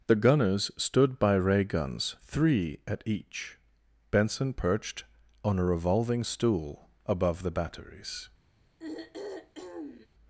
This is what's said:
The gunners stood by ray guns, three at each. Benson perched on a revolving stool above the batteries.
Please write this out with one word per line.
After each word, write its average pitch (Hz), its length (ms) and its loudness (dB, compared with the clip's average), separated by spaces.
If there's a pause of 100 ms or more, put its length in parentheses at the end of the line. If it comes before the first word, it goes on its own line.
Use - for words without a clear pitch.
The 113 80 6
gunners 107 600 4
stood 131 420 2
by 101 160 4
ray 95 280 4
guns, 71 580 -4
three 123 640 0
at - 200 -6
each. - 520 -8 (520)
Benson 107 440 0
perched - 540 -2 (400)
on 101 140 2
a 90 60 2
revolving 101 600 2
stool 90 680 -2 (180)
above 90 360 0
the 90 80 -2
batteries. - 800 -8 (2000)